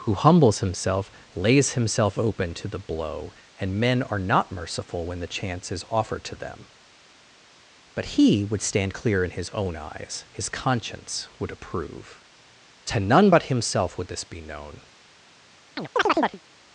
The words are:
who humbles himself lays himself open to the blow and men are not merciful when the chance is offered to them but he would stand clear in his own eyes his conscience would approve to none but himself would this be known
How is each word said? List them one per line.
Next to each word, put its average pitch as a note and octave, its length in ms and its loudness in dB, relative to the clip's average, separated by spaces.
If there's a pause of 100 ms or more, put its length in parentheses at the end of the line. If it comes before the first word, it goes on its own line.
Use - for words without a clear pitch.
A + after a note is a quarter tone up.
who G#2+ 100 2
humbles D3 460 8
himself F#2+ 500 -2 (240)
lays B2+ 380 4
himself A2 440 0
open F#2+ 380 -2
to - 120 -10
the E2+ 120 -8
blow D#2 540 -6 (260)
and G2 200 -2
men B2 220 2
are G#2+ 160 -4
not G2+ 340 0
merciful F2 540 -8
when F2 140 -6
the F2 80 -6
chance F2+ 440 -8
is F2+ 200 -8
offered - 320 -2
to - 120 -12
them - 300 -12 (1300)
but - 240 -4
he G3 260 6
would G#2 200 -2
stand G2 320 -2
clear G2 320 0
in E2+ 60 -4
his F2+ 200 -8
own F#2+ 240 -4
eyes - 560 -12
his - 180 -8
conscience - 800 -4 (120)
would F#2+ 100 -6
approve - 720 -10 (640)
to - 160 -2
none D#3 300 6
but E3+ 160 6
himself A2+ 520 -2
would F2+ 120 -8
this - 160 -10
be - 180 -14
known D2+ 400 -14 (1900)